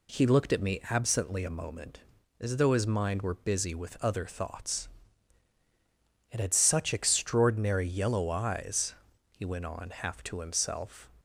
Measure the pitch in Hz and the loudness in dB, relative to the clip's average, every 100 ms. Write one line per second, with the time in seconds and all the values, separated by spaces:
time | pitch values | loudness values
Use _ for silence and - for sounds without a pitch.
0 | - - 127 135 - 95 95 92 - 120 | -14 2 6 6 4 0 0 -2 -2 0
1 | 123 - 87 95 87 82 85 78 - - | 2 0 0 -4 -4 -6 -8 -10 -14 -16
2 | - _ _ _ 120 127 143 123 107 107 | -20 _ _ _ -4 4 6 6 4 2
3 | 101 98 95 87 - 98 90 82 87 - | 0 0 -2 -2 0 0 0 -6 -8 -2
4 | 117 98 87 - 95 - - - - - | -2 -2 -6 -6 -8 -6 -6 -6 -8 -18
5 | - _ _ _ _ _ _ _ _ _ | -20 _ _ _ _ _ _ _ _ _
6 | _ _ _ 113 95 - - 156 - 110 | _ _ _ -4 0 4 4 4 0 -2
7 | - - - 120 120 110 104 95 90 92 | 2 0 2 4 6 4 2 2 0 0
8 | 101 110 85 85 113 95 - - - - | 0 2 0 -2 -2 -4 -4 -4 -4 -8
9 | _ _ _ _ 92 90 85 85 90 - | _ _ _ _ -6 -4 -6 -8 -10 -8
10 | 85 - - 87 82 - - 76 92 - | -8 -8 -10 -8 -4 -4 -2 -4 -8 -14
11 | - - | -20 -20